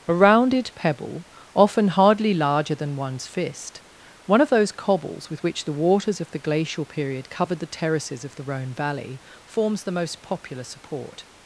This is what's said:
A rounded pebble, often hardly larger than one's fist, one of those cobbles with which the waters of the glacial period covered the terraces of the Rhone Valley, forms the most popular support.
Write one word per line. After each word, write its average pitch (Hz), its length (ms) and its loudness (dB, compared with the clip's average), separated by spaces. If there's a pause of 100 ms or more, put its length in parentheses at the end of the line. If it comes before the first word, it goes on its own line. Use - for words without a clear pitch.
A 170 60 2
rounded 233 600 6
pebble, 147 500 -4 (300)
often 208 340 6
hardly 208 440 4
larger 147 420 2
than 143 200 -4
one's 131 320 -6
fist, - 540 -8 (440)
one 214 160 6
of 302 80 4
those 214 220 4
cobbles - 580 -2
with 156 140 -8
which 170 220 -4
the 151 80 -4
waters 180 480 2
of 160 100 -8
the 160 80 -8
glacial 156 460 -2
period 135 440 -6
covered 175 300 -4
the 160 80 -8
terraces 156 560 -4
of 139 120 -12
the 143 80 -12
Rhone 131 300 -6
Valley, 139 480 -6 (240)
forms 214 380 -2
the 196 80 -6
most 175 300 -4
popular 135 420 -10
support. - 600 -12 (200)